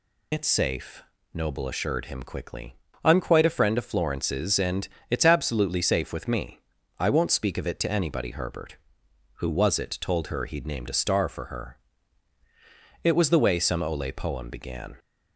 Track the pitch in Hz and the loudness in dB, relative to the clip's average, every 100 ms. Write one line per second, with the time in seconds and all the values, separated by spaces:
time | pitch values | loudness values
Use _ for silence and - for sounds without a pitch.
0 | _ _ _ 156 - - 73 65 - - | _ _ _ -4 0 2 0 -2 -8 -18
1 | - _ _ 82 80 69 65 - 80 64 | -20 _ _ -2 -2 -2 -4 -4 -2 -4
2 | - 67 - 76 - 58 57 - _ _ | -4 -8 -6 -8 -8 -10 -12 -16 _ _
3 | 156 180 - 160 160 - 107 113 - 101 | 4 4 6 4 4 4 2 2 0 -2
4 | 78 69 - 69 87 101 90 92 - - | 0 -2 -2 -4 -2 0 2 0 -4 -14
5 | _ 123 160 165 - 113 95 90 - 92 | _ 2 4 4 2 2 2 2 2 0
6 | 78 82 - 95 62 - _ _ _ _ | 0 -4 -2 -4 -4 -12 _ _ _ _
7 | 95 139 170 - 101 90 82 80 - 101 | 2 2 2 0 0 0 -4 -4 -2 0
8 | 82 67 60 65 60 - 50 - _ _ | 0 -2 -6 -6 -6 -8 -12 -16 _ _
9 | _ _ _ - 82 80 101 80 64 - | _ _ _ -4 -2 2 2 2 -4 -6
10 | - 87 78 69 60 76 67 71 60 - | -2 -2 -2 -6 -4 -6 -6 -6 -4 -4
11 | - 98 82 - 60 62 62 - _ _ | 0 0 0 -4 -10 -10 -10 -16 _ _
12 | _ _ _ _ _ _ - - - - | _ _ _ _ _ _ -20 -20 -20 -2
13 | 170 151 147 156 110 87 - 85 80 76 | 2 4 4 6 6 4 2 0 0 -2
14 | 67 - 87 67 58 62 64 62 52 50 | -4 -4 -4 -4 -6 -10 -10 -10 -12 -14
15 | _ _ _ | _ _ _